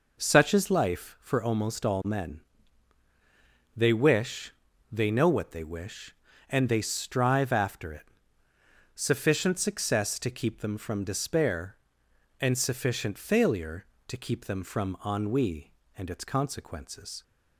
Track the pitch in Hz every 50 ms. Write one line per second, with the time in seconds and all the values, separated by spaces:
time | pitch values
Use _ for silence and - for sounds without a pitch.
0 | _ _ _ - - - - 147 151 - - 202 185 - 190 170 123 92 87 -
1 | - - - _ _ - - 123 101 117 113 107 107 110 110 - - 113 98 95
2 | 95 101 107 104 87 78 76 78 _ _ _ _ _ _ _ _ _ _ _ _
3 | _ _ _ _ _ _ _ _ _ _ _ _ _ _ _ 107 113 117 117 110
4 | 131 156 127 104 120 - - - - - _ _ _ _ _ _ _ _ 110 107
5 | 110 107 107 120 151 180 151 107 85 - - 82 80 78 85 82 87 104 - -
6 | - - - _ _ _ - - - - - 135 131 113 117 110 101 - - -
7 | - - - 131 123 123 135 135 139 127 131 107 101 - - - - 80 76 76
8 | - _ _ _ _ _ _ _ _ _ _ _ _ _ _ - _ _ _ -
9 | - - 139 - - 156 151 - - 185 180 - - 208 202 - - - 127 107
10 | 101 - - - - 123 123 - - 110 - - - 104 104 107 - - 110 101
11 | 101 101 95 - - - - 160 156 120 90 82 87 95 - _ _ _ _ _
12 | _ _ _ _ _ _ _ _ 135 131 127 123 - - 123 - - 127 117 -
13 | - 107 95 - - - 208 233 240 185 117 90 80 78 80 90 - _ _ _
14 | _ - - 127 - - 120 117 - - 101 95 90 - - 117 101 95 92 -
15 | - 101 101 101 107 104 113 143 127 98 82 76 73 - _ _ _ _ _ -
16 | 95 85 87 - - - - 135 143 139 - - - - - 78 73 - - -
17 | 104 - - - - _ _ _ _ _ _